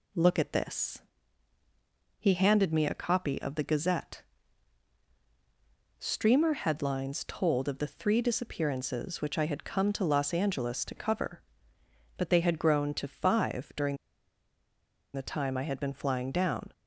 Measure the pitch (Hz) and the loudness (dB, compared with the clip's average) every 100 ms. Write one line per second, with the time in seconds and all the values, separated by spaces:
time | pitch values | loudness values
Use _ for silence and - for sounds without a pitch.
0 | _ 175 170 170 143 - - - - - | _ 4 4 4 0 -2 -4 -6 -8 -10
1 | _ _ _ _ _ _ _ _ _ _ | _ _ _ _ _ _ _ _ _ _
2 | _ _ 202 180 196 214 185 160 147 - | _ _ 2 4 4 4 4 2 0 -2
3 | - 180 151 139 - 156 147 151 175 165 | 0 0 0 -4 -4 -4 -2 0 0 -2
4 | - - _ _ _ _ _ _ _ _ | -4 -18 _ _ _ _ _ _ _ _
5 | _ _ _ _ _ _ _ _ _ _ | _ _ _ _ _ _ _ _ _ _
6 | - - 214 262 320 294 - 151 143 135 | -10 0 4 6 4 0 -2 0 -2 -2
7 | 135 139 - - 180 131 135 135 147 _ | -4 -6 -10 -2 2 2 0 -2 -6 _
8 | 208 220 240 - - - 151 131 - 123 | 0 2 2 -2 -6 -2 -2 0 -4 -4
9 | - - 147 - 156 151 - - 202 202 | -6 -4 -4 -2 -2 -4 -4 0 0 0
10 | 175 143 143 170 202 180 120 120 - - | 2 2 2 0 0 0 -4 -4 -8 -6
11 | - 214 - 175 _ _ _ _ _ _ | -4 -2 -4 -8 _ _ _ _ _ _
12 | _ - 170 175 175 165 160 147 143 147 | _ -6 2 2 2 2 4 4 2 -4
13 | 139 - - 220 123 107 - - 143 143 | -8 -2 2 2 0 -4 -8 -4 -2 -2
14 | _ _ _ _ _ _ _ _ _ _ | _ _ _ _ _ _ _ _ _ _
15 | _ 139 - 156 135 131 147 135 139 135 | _ -8 -6 -4 -2 -2 -2 -2 -4 -2
16 | 139 127 127 170 180 117 - _ | -2 -2 -2 -2 0 -2 -8 _